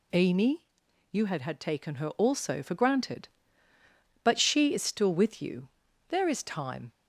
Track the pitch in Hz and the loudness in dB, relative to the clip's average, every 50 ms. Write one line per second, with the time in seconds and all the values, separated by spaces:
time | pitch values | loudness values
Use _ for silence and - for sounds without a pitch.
0 | _ _ - 175 185 185 180 185 214 254 302 339 _ _ _ _ _ _ _ _ | _ _ 2 4 4 4 4 4 4 2 2 0 _ _ _ _ _ _ _ _
1 | _ _ - 202 220 190 190 151 123 160 151 - - 170 156 139 - 160 147 123 | _ _ -2 0 0 0 -2 -4 -4 -6 -8 -6 -4 -4 -4 -4 -4 -8 -6 -4
2 | 151 151 - - 196 254 277 - - - 131 - 135 - 175 - 240 262 277 262 | -6 -6 0 2 2 2 2 0 -2 -4 -4 -4 -4 -8 0 2 2 4 4 2
3 | 233 - - - - - _ _ _ _ _ _ _ _ _ _ _ _ _ _ | -2 -4 -8 -12 -12 -20 _ _ _ _ _ _ _ _ _ _ _ _ _ _
4 | _ _ _ _ _ 233 233 233 - - - 294 294 190 - 202 - - - - | _ _ _ _ _ 2 2 4 2 2 4 4 2 2 2 -2 -4 -4 -2 0
5 | 214 190 170 160 - 220 - - 147 - - 123 135 - _ _ _ _ _ _ | 0 2 4 2 2 0 0 -8 -10 -8 -8 -10 -14 -16 _ _ _ _ _ _
6 | _ _ 330 370 381 339 269 - - - - 165 139 131 123 131 120 120 _ _ | _ _ -2 0 0 0 -2 -2 -6 -8 -6 -6 -6 -6 -8 -10 -12 -16 _ _
7 | _ | _